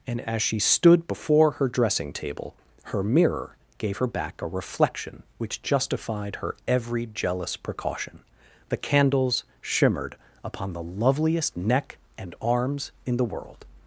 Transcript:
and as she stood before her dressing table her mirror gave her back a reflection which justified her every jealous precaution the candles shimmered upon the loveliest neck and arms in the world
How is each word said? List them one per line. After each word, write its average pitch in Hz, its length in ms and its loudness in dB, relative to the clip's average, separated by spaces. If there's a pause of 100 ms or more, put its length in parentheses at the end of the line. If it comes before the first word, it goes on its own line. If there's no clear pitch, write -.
and 120 160 -4
as 113 200 -2
she - 180 -2
stood 170 480 6
before 151 440 4
her 135 160 0
dressing 107 460 0
table - 420 -8 (300)
her 98 180 0
mirror 104 540 2 (200)
gave 101 200 -4
her 127 120 0
back 80 340 -6
a 85 60 -4
reflection - 760 -4 (140)
which - 260 -6
justified 107 720 -2
her - 200 -8 (120)
every 120 380 0
jealous 92 500 -4
precaution - 640 -6 (500)
the 120 80 0
candles 135 680 2 (180)
shimmered 78 540 0 (280)
upon 95 300 -6
the 85 80 -6
loveliest 135 760 0
neck 110 440 -2 (180)
and 90 240 -10
arms 123 500 -2 (140)
in 123 120 0
the 123 60 2
world - 440 -8 (180)